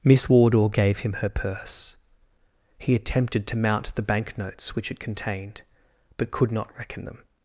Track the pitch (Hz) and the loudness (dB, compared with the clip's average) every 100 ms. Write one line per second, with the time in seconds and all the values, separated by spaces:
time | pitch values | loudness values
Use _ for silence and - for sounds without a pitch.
0 | 131 135 - 127 120 113 104 104 101 101 | 8 6 8 6 8 6 2 2 2 0
1 | 107 95 101 - 98 98 - - - - | -4 -4 -4 -4 -6 -8 -8 -8 -8 -12
2 | _ _ _ _ _ _ _ _ - 120 | _ _ _ _ _ _ _ _ -2 0
3 | - 131 123 113 101 113 110 107 - - | 0 0 0 -2 -2 -2 0 -2 -4 -6
4 | 104 107 107 - 95 - - - - 101 | -2 -4 -4 -8 -10 -6 -4 -4 -8 -10
5 | - 101 - 95 98 - _ _ _ _ | -8 -8 -6 -8 -10 -16 _ _ _ _
6 | _ - 117 - 120 110 - - - - | _ -8 -6 -2 -2 -2 -8 -14 -14 -14
7 | - - _ _ | -14 -16 _ _